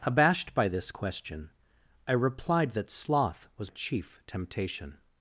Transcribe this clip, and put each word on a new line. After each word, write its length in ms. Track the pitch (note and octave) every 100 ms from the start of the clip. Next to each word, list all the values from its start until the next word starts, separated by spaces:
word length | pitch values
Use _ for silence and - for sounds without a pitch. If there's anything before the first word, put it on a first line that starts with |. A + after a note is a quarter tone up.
Abashed 520 | - B2 D#3 F3+ -
by 120 | - G#2
this 220 | F2+ -
question, 640 | - G2 - - D#2 D#2 _ _ _ _ _ -
I 60 |
replied 580 | B2+ B2+ B2+ - E3+ D3
that 180 | G#2+ G2+
sloth 600 | - - D3 A2 - - -
was 140 | G2+
chief 560 | - - G#2+ - - -
temptation. 720 | F#2+ F2+ - F#2+ - C#2+ D2 _ _